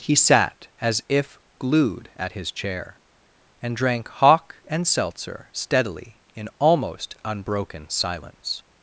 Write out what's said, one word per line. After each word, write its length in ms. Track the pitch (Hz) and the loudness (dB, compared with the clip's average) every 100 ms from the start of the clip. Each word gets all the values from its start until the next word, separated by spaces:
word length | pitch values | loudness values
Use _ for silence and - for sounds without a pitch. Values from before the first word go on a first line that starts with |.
He 140 | - | 2
sat 520 | 147 - 127 90 - - _ | 2 6 4 4 -6 -20 _
as 220 | 117 113 - | -2 -2 0
if 320 | 139 143 - _ _ | -2 -2 -14 _ _
glued 500 | 127 156 127 87 - - | 0 2 2 -2 -14 -10
at 140 | 92 | -8
his 200 | 101 85 | -6 -8
chair, 480 | - 101 92 - - _ _ _ _ _ _ | -6 -6 -6 -10 -16 _ _ _ _ _ _
and 160 | 120 117 | -8 -2
drank 300 | 127 120 - | 0 -2 -6
hock 480 | - 139 156 - - - | 4 6 6 2 -20 -4
and 200 | 160 175 | -2 0
seltzer 640 | - 95 - - 95 - | 0 -2 -6 -12 -12 -12
steadily 680 | - - 131 113 80 - _ _ | -12 0 0 0 -8 -14 _ _
in 160 | - 107 _ | -14 -14 _
almost 580 | 151 165 98 82 - - | 4 4 0 -8 -14 -10
unbroken 640 | 107 104 95 101 98 78 78 | -8 -6 -2 -4 -4 -10 -8
silence. 760 | - 95 85 73 _ - - _ _ | -4 -4 -6 -10 _ -10 -10 _ _